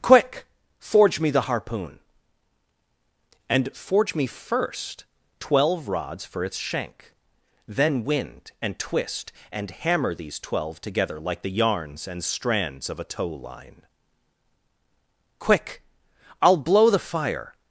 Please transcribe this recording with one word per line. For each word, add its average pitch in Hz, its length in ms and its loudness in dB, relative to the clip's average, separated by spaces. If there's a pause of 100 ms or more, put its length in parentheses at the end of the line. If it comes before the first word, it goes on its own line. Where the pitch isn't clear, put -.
Quick! - 460 6 (320)
forge - 400 4
me 156 100 2
the 131 120 2
harpoon. 110 580 -4 (1500)
And 123 260 2
forge - 400 0
me 147 100 0
first, - 800 -6 (340)
twelve 147 480 2
rods 85 380 -4
for 90 180 -6
its - 140 -6
shank; - 560 -8 (540)
then 131 360 0
wind, 110 480 -4 (120)
and 101 160 -6
twist, - 520 -4 (200)
and 104 180 -6
hammer 147 460 -2
these 76 240 -10
twelve 82 420 -6
together 92 380 -2
like 85 240 -4
the 95 80 -4
yarns 92 560 -2
and 90 160 -8
strands 92 680 -4
of 80 100 -6
a 85 40 -8
tow 92 260 -6
line. 64 540 -14 (1500)
Quick! - 460 0 (580)
I'll 175 160 8
blow 202 320 6
the 202 100 2
fire." 107 540 -6 (160)